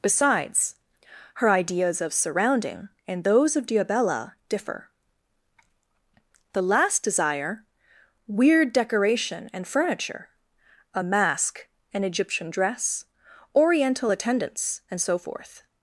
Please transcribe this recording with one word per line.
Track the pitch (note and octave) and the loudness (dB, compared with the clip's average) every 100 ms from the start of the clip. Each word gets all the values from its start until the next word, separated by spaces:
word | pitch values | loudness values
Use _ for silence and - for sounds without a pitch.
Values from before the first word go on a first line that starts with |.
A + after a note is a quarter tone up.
Besides, | G3+ - C#4+ G#3 C#3+ - - - _ _ - - - | 2 2 2 2 0 -2 -2 -8 _ _ -20 -20 -20
her | - A3+ | 0 2
ideas | F#3+ F3 F3+ F3+ E3 | 4 2 0 0 0
of | E3 | -2
surrounding | - E3 D#3+ A3+ C4+ D#3 F2+ G3+ _ - | -2 0 0 2 2 -2 -8 -16 _ -10
and | F3+ | -4
those | F3+ A3 D4+ | 4 4 4
of | D4 | 0
Diabella | A#3 A3 F#3 G#3+ G#3 B2+ A#2 _ _ | 0 -2 0 0 0 -2 -6 _ _
differ. | G#3 - - - _ _ _ _ _ _ _ _ _ _ _ _ _ _ _ _ | -6 -6 -12 -14 _ _ _ _ _ _ _ _ _ _ _ _ _ _ _ _
The | G3 | -4
last | F#3 A3 F#4+ - | 0 2 2 0
desire | G#3+ F#3 D#3 C#3+ D3 A3 _ _ _ _ _ _ - | -2 0 0 -2 -6 -8 _ _ _ _ _ _ -8
weird | G#3 C4+ D#4+ C#4 | 2 4 6 4
decoration | B3 A3+ G#3+ G3+ A3+ - E3+ F3 | 0 0 0 2 0 -4 -10 -12
and | F#3 F#3 | -12 -4
furniture, | C#4 E4+ G#3 - - - _ _ _ _ _ _ | -2 0 -2 -6 -10 -16 _ _ _ _ _ _
a | F#3+ | -6
mask, | F3+ G3+ F#3 C#3 - - - _ _ | 0 2 2 0 -4 -6 -20 _ _
an | G3+ | -4
Egyptian | G3 E3+ F#3+ - E3 | -2 -2 -4 -4 -4
dress, | F3+ F#3+ A#3+ - - - _ - - - C#4 | 0 -2 -2 -6 -6 -12 _ -20 -20 0 4
Oriental | D#4+ E4+ C4+ B3+ A3+ | 4 4 2 0 -2
attendants, | F#3+ A#3 B3 E3 - - - _ | -2 0 -2 -2 -6 -8 -8 _
and | F3+ | -6
so | - F3 | -2 -2
forth. | - - - - _ _ | -4 -12 -16 -20 _ _